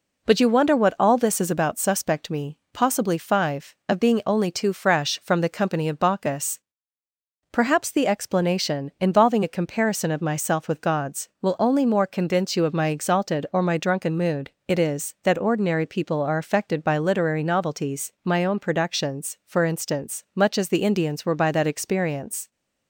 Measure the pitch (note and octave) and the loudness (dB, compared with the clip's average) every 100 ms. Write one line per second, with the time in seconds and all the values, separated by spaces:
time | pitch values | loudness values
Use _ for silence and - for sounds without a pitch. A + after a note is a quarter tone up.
0 | _ _ - G#3+ A#3+ A#3 C4 C#4 G3+ - | _ _ 0 4 4 4 4 4 2 4
1 | G3 B3 A3 - F3 E3+ D#3 - - G3 | 2 4 2 -2 -2 0 -2 0 -2 -2
2 | - D#3 - D#3 C#3+ - _ - B3+ C4 | -2 -4 -4 -6 -6 -12 _ -2 0 2
3 | G3 E3 - G3+ D#3+ C#3+ - _ - F#3+ | 0 -2 0 0 0 -4 -10 _ -4 2
4 | A#3 A3+ - G#3+ F#3 - G3+ F#3+ F#3+ E3 | 2 2 2 0 0 0 -2 0 2 2
5 | D3 - - F3 E3+ - G3 E3 D#3 D3+ | 0 -6 -2 0 0 -2 -2 0 -4 0
6 | F3+ G3 D3+ C#3 - - _ _ _ _ | 0 0 -4 -4 -6 -8 _ _ _ _
7 | _ _ _ _ _ - A#3+ D#4+ - D#4 | _ _ _ _ _ -2 2 0 0 0
8 | C4 G#3 - F#3 F3 F3+ - C#3+ C#3 _ | 0 0 -2 0 0 0 -2 -4 -6 _
9 | F#3+ G3 A#3 A3+ F#3 - F3 - A3 G#3 | 2 4 4 4 -2 -4 -4 -2 -2 0
10 | E3 D3+ D#3+ D3+ - D#3+ - D#3 F3 D#3 | -2 -2 -2 -4 -2 -2 -2 -4 -2 -2
11 | C#3 - - _ F#3+ F3+ A3+ C#4 B3+ G#3 | -4 -10 -14 _ -2 0 2 2 2 2
12 | F#3+ - F3 F3+ F#3+ - E3 E3 D#3 D3+ | 0 -2 0 0 0 0 0 0 -2 -2
13 | - F#3 G3+ D3+ D3 F#3 F3+ E3+ F#3 F#3 | 0 0 0 -4 -2 -2 0 0 0 -2
14 | E3+ D#3+ F3 D3 C#3 _ - F3+ D#3+ C#3+ | -2 0 0 -2 -6 _ -2 2 2 0
15 | - _ F#3+ E3+ G3+ A3+ F#3+ D#3+ D#3+ - | -8 _ 0 2 0 0 0 0 -2 -4
16 | D#3+ D3+ C#3+ D#3+ - G3+ - D#3 D#3 D3+ | -2 -2 0 -2 0 -2 0 -2 0 0
17 | E3 F#3+ E3 D#3 D#3 F3+ E3+ - C#3+ C#3 | 0 0 0 0 0 0 -2 -4 -6 -6
18 | - _ F3+ F3 F3+ G3+ - E3 E3+ - | -10 _ -2 0 0 -2 -2 -2 -2 -2
19 | D3 C#3 - - _ F3 E3 E3 - D3 | -4 -6 -10 -12 _ 0 0 -2 -4 -6
20 | - - _ - G#3 - F#3 F3 G3+ F#3+ | -6 -12 _ 0 0 0 -2 0 2 2
21 | D#3 D3+ - D#3 D#3+ D#3 D3+ - - F#3+ | 0 -2 -4 0 0 2 0 -2 -4 -2
22 | E3+ C#3+ - - - _ _ _ | -2 -4 -8 -12 -12 _ _ _